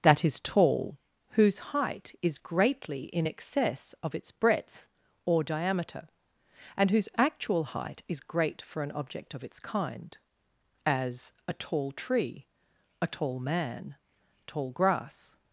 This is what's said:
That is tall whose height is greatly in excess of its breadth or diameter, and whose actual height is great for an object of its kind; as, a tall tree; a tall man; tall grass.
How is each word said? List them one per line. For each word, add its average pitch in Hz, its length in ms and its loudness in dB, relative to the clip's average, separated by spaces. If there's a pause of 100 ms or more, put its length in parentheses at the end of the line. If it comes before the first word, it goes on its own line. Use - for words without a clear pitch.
That 151 220 8
is 147 140 0
tall 143 580 2 (400)
whose 208 220 6
height - 640 -4
is 160 160 0
greatly 170 640 0
in 165 240 -2
excess - 760 -2
of - 140 -6
its - 160 -8
breadth - 560 0 (380)
or 165 180 4
diameter, 165 640 -2 (680)
and 196 140 4
whose 208 280 2
actual 208 480 2
height - 420 -8
is 160 120 -2
great - 420 -2
for - 200 -8
an 147 120 -4
object - 420 -8
of 127 80 -10
its - 160 -12
kind; - 580 -6 (720)
as, 131 460 -2 (160)
a - 40 -4
tall 139 380 -4
tree; 139 560 -2 (540)
a 165 60 0
tall 127 340 -4
man; 139 560 -4 (500)
tall 135 240 -4
grass. - 640 0 (180)